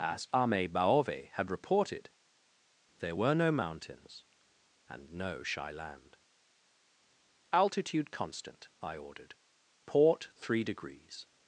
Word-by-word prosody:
As -, -, -3 dB
Ame 115 Hz, -8 st, +3 dB
Baove 90 Hz, -, +2 dB
had 100 Hz, -1 st, -3 dB
reported, 190 Hz, -, 0 dB, 0.9 s
there 85 Hz, -2 st, -4 dB
were 135 Hz, -, +3 dB
no 165 Hz, 0 st, +4 dB
mountains, 80 Hz, -, -6 dB, 0.7 s
and 70 Hz, +2 st, -16 dB
no 90 Hz, +2 st, -7 dB
shy 75 Hz, -, -4 dB
land. 75 Hz, -4 st, -13 dB, 1.4 s
"Altitude 185 Hz, -6 st, +2 dB
constant," -, -, -9 dB
I -, -, -8 dB
ordered. 70 Hz, 0 st, -16 dB, 0.5 s
"Port 155 Hz, +3 st, +5 dB
three 115 Hz, -2 st, -1 dB
degrees. 70 Hz, -10 st, -10 dB
100 Hz, 105 wpm, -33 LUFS, -, 1.4 s, Port